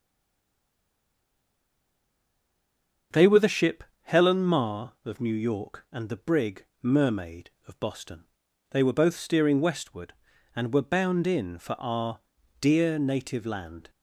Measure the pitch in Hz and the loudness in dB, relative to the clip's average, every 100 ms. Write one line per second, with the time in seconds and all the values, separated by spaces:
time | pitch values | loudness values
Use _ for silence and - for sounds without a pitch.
0 | _ _ _ _ _ _ _ _ _ _ | _ _ _ _ _ _ _ _ _ _
1 | _ _ _ _ _ _ _ _ _ _ | _ _ _ _ _ _ _ _ _ _
2 | _ _ _ _ _ _ _ _ _ _ | _ _ _ _ _ _ _ _ _ _
3 | _ 156 190 208 208 - 165 - - _ | _ 6 8 8 4 0 -2 -2 -20 _
4 | - 170 180 185 180 165 113 104 120 _ | 0 4 4 2 2 2 0 -6 -10 _
5 | 117 104 117 110 117 101 - - _ 123 | -12 -4 -2 -2 -2 -4 -8 -16 _ -12
6 | 110 110 - 165 107 98 _ _ 120 143 | -10 -8 -2 0 0 -8 _ _ 0 2
7 | 139 104 85 85 - _ - - 110 - | 2 0 -6 -16 -20 _ -20 -8 -8 -8
8 | - 82 _ _ _ _ _ 139 131 147 | -18 -18 _ _ _ _ _ 0 0 2
9 | 170 - - 160 151 139 170 147 - - | 2 0 -2 2 2 2 0 -4 -14 -16
10 | 87 _ _ _ _ - 120 139 - 185 | -16 _ _ _ _ -8 -2 -2 0 -2
11 | 185 180 175 170 92 87 - - 120 117 | 0 0 0 -2 -4 -10 -10 -8 -4 -4
12 | 117 113 _ _ _ _ 139 156 165 156 | -4 -8 _ _ _ _ 0 2 2 0
13 | 135 135 - 127 110 104 82 82 - _ | -2 -2 -4 -8 -6 -8 -10 -16 -20 _